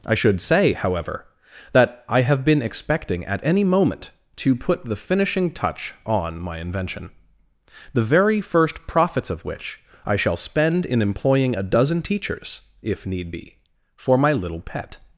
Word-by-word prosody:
I - - +2
should 95 -4 +3
say, - - +4
however, 90 -3 -4 0.5
that 120 -1 +4
I 125 +3 +4
have 135 +1 +2
been 155 0 +4
expecting 115 - -2
at 100 +1 -4
any 175 +8 +3
moment 190 0 +1 0.3
to 130 - +3
put 170 +5 -2
the 110 -3 -4
finishing 185 - 0
touch - - -5
on 85 -7 -2
my 85 -2 -8
invention, 90 +2 -7 0.8
the 120 - +2
very 205 - +4
first 165 -4 +1
profits 165 -6 +1
of 85 -3 -7
which - - -9 0.2
I - - +1
shall - - +1
spend 165 +4 +2
in 120 -2 +1
employing 125 +6 +1
a 95 - -3
dozen 130 - +2
teachers, 205 +4 -4 0.2
if - - -5
need 90 -2 -6
be, 85 0 -13 0.4
for 130 -1 +3
my 145 +3 +4
little 85 - -4
Pet. 90 - -10
125 Hz, 160 wpm, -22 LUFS, -, 0.8 s, say